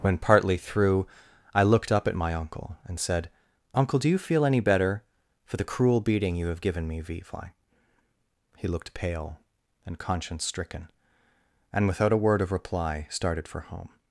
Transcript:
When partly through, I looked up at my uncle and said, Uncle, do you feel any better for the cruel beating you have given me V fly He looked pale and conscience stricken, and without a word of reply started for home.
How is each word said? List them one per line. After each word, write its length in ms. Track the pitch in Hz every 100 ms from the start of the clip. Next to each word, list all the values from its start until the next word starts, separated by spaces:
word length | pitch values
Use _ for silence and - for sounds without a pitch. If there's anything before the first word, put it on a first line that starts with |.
When 160 | 98 90
partly 400 | - 107 95 90
through, 500 | - 107 98 95 92 - - _ _
I 100 | 101
looked 280 | 101 113 -
up 160 | 104 -
at 80 |
my 180 | 90 82
uncle 420 | 82 80 - - 85
and 140 | - 85
said, 300 | - 85 82 _ _ _ _
Uncle, 260 | 131 135 139
do 100 | 147
you 80 | 185
feel 260 | - 160
any 160 | 143 131
better 440 | 104 95 95 104 _ _ _ _
for 120 | _ -
the 60 |
cruel 380 | 98 - 123 120
beating 340 | 104 107 95
you 120 | 87 85
have 120 | 85
given 280 | 98 85 80
me 140 | 80
V 200 | 80 85
fly 300 | - - 90 _ _ _ _ _ _ _ _ _ _ _
He 100 | 95
looked 280 | 85 -
pale 440 | - 90 82 78 82 _ _ _ _
and 140 | - 82
conscience 440 | - 90 - 82
stricken, 440 | - - 85 80 82 _ _ _ _ _ _ _ _
and 160 | 101 101
without 240 | 87 107
a 60 | 110
word 240 | 107 104
of 100 | 92
reply 560 | 95 - 90 82 76 76
started 380 | - 90 80 -
for 140 | 87
home. 280 | - 87 87 _ _